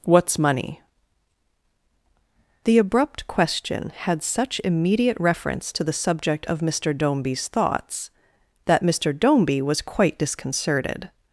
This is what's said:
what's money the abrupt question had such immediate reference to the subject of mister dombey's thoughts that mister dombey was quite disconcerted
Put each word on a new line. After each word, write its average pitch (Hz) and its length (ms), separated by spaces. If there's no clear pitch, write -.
what's 175 380
money 147 420
the 226 160
abrupt 233 480
question - 640
had 170 320
such - 400
immediate 196 560
reference - 540
to - 100
the 156 100
subject 160 540
of 165 140
mister 160 320
dombey's 139 560
thoughts - 640
that - 180
mister 165 280
dombey 156 500
was 143 200
quite - 360
disconcerted - 920